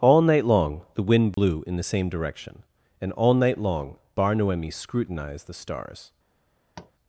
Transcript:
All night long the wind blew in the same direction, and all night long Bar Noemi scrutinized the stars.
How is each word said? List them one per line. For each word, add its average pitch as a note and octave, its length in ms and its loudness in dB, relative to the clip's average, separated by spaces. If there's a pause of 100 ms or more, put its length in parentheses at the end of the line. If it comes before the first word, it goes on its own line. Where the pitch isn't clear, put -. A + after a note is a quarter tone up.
All D3 220 6
night D3+ 220 2
long F2 360 2 (140)
the G#2+ 80 -2
wind A2 280 4
blew F2+ 360 0
in F2+ 80 -4
the F2 80 -4
same F#2+ 260 -2
direction, D#2+ 560 -8 (380)
and F#2+ 100 -6
all A#2+ 220 2
night B2+ 240 2
long D#2+ 400 -4 (180)
Bar G2+ 180 0
Noemi F#2 380 -2
scrutinized D2+ 720 -8
the E2+ 80 -16
stars. - 600 -14 (960)